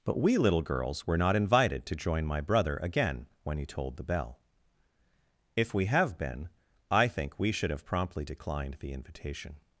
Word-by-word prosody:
But - - -1
we - - +5
little 85 - +5
girls 65 0 -3
were 85 -1 +1
not 90 +3 +4
invited 105 - +4
to - - -4
join 80 0 -2
my 75 0 -2
brother 70 0 +2
again 70 -6 -1 0.2
when 75 0 -4
he 70 - -5
tolled 65 -2 -7
the - - -9
bell: 70 -9 -4 1.2
if 115 0 +1
we 95 -2 +2
have 145 - +3
been, 65 +7 -6 0.4
I - - +7
think 70 0 -6
we 100 +3 +2
should 100 - -1
have 75 -1 -6
promptly 90 -4 -3
declined 70 -1 -7
the 70 - -9
invitation. 70 +2 -10
75 Hz, 185 wpm, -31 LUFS, 70-90 Hz, 1.2 s, I